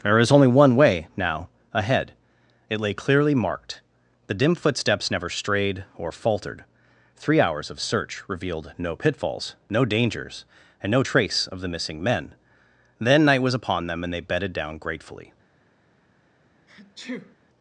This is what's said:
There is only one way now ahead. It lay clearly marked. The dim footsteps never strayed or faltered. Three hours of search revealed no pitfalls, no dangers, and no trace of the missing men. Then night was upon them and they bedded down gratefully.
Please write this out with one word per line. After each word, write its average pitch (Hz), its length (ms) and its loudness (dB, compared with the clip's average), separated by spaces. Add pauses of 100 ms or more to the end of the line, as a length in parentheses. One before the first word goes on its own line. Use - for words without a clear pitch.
There 107 140 6
is 117 140 6
only 143 160 8
one 127 280 6
way 110 400 4
now 87 340 -4 (240)
ahead. 104 400 -2 (560)
It 107 100 -2
lay 104 140 -2
clearly 143 420 2
marked. 90 460 -4 (460)
The 110 60 -6
dim 139 220 2
footsteps - 560 -2
never 87 180 -4
strayed 101 540 -2 (120)
or 85 160 -8
faltered. - 520 -4 (540)
Three 156 240 2
hours 78 280 -2
of 71 120 -14
search - 480 -4
revealed 85 500 -8
no 85 160 -4
pitfalls, 87 600 -4 (120)
no 113 160 2
dangers, 104 600 -4 (360)
and 101 100 -4
no 131 120 4
trace - 460 0
of 92 160 -12
the 92 60 -6
missing 82 340 -8
men. 98 320 -2 (640)
Then 139 260 4
night 139 160 4
was 127 140 0
upon 92 320 -2
them 85 180 -6
and 87 80 -4
they 85 80 -4
bedded 90 320 -4
down 80 240 -8
gratefully. 78 560 -12 (2250)